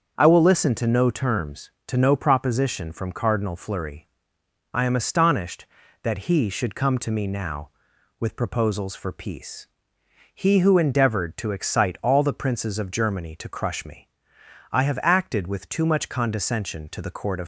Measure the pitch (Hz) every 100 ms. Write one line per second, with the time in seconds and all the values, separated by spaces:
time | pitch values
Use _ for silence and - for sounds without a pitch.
0 | _ - 156 170 170 180 151 117 117 120
1 | 127 - 131 110 76 71 - _ - 127
2 | 131 143 156 131 131 117 135 - 82 -
3 | 92 - 113 107 101 85 - 98 78 73
4 | _ _ _ _ _ _ _ 123 127 123
5 | - 175 165 127 90 - - _ _ _
6 | 117 98 - 170 107 - 117 - 139 127
7 | - 110 101 98 87 73 76 _ _ _
8 | _ _ 113 - 117 120 113 101 95 -
9 | 95 - 104 80 - - - _ _ _
10 | _ _ _ - 190 202 185 185 156 135
11 | 135 110 82 - 110 98 - 123 98 -
12 | 120 139 143 127 135 120 110 101 95 120
13 | 110 95 82 80 98 - 92 - 76 76
14 | _ _ _ _ - - - 117 139 127
15 | 165 185 - 107 90 98 - - 160 151
16 | - - 120 104 - 113 101 80 78 -
17 | 85 - 104 90